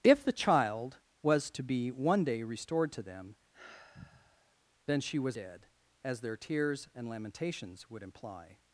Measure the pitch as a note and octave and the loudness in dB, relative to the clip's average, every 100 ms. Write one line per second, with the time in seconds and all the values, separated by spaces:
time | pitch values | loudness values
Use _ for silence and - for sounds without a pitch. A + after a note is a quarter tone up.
0 | B3 C#4 C4+ - - D#3 A2 A2 B2+ - | 10 8 6 0 6 6 6 -2 -8 -12
1 | _ _ D3+ D3+ - - C3 B2+ B2 B2+ | _ _ 4 4 2 -8 -2 0 -2 0
2 | C#3+ G3 D3 A2+ A2+ A2+ - E3 D#3+ C#3+ | 2 4 2 0 -4 -8 -2 0 0 -2
3 | F#2+ F#2 F#2+ G#2 _ - - - - - | -10 -12 -12 -16 _ -20 -20 -20 -20 -20
4 | - - - _ _ _ _ _ - C#3+ | -20 -20 -20 _ _ _ _ _ -2 -2
5 | C3+ D3+ C3 A2+ F#2 F2+ - _ _ _ | 0 -2 -2 -4 -12 -16 -20 _ _ _
6 | C3 B2 A#2 A2 - D3+ D3 C#3 - B2+ | -6 -6 -6 -8 -4 -2 0 -2 -10 -10
7 | A#2 A2+ G#2+ - E3+ E3 F#2+ F#2+ - A2+ | -8 -8 -10 -6 -6 -6 -12 -14 -16 -14
8 | G2 - A2+ F#2 E2 G2 _ | -14 -14 -14 -14 -16 -20 _